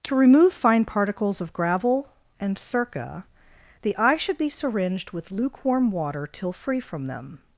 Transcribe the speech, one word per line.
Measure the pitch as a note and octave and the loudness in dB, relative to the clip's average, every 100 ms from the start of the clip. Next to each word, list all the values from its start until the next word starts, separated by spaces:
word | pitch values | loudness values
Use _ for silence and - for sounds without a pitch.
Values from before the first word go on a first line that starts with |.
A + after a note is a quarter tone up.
To | - | -2
remove | C4 C4 C#4 F4+ | 4 8 8 6
fine | - A#3+ A3+ | 4 2 4
particles | A3 G#3 G3+ - G3+ F#3+ | 2 0 -2 -2 -4 -4
of | E3+ | -8
gravel, | - E3+ F3+ B3 C4 C#4+ _ _ _ | -4 -2 0 0 0 -4 _ _ _
and | G3+ G3 | -6 -6
circa, | - B3 A#3+ C#3 A#2+ D#3+ - _ _ - - _ | -4 -4 -4 -8 -10 -12 -16 _ _ -20 -20 _
the | G#3+ G3+ | -6 0
eye | A#3 D#4 | 2 2
should | - D#4+ | -2 -2
be | D4+ | -4
syringed | - C#4 G#3+ F3+ F#3 - | -2 -4 -2 -2 -4 -6
with | F3 - | -12 -8
lukewarm | F#3+ C4 - C4 B3+ B3 | -4 -4 -2 -2 2 2
water | F#3 D3+ D3 D3 | 0 -4 -6 -10
till | - F#3 | -6 -8
free | F3+ - B3+ | -6 -4 -4
from | - D#3 C3 | -4 -8 -8
them. | A#2+ C3+ D#3 _ | -10 -12 -20 _